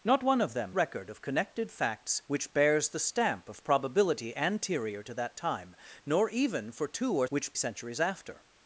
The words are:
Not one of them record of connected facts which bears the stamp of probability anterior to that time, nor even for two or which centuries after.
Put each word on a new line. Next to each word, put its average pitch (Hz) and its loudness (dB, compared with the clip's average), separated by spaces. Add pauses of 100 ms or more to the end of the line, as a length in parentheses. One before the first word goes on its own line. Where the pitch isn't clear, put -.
Not 262 6
one 262 4
of 139 0
them 107 -2
record 113 -2
of 107 -12
connected 185 -2
facts - -4
which 143 -4
bears 147 4
the 156 -6
stamp 151 -2
of - -14
probability 135 2
anterior 143 -2
to 117 -10
that 120 -4
time, 95 -4 (300)
nor 185 2
even 185 -2
for 147 -4
two 247 -2
or 131 4
which - -2
centuries 120 -4
after. - -4 (240)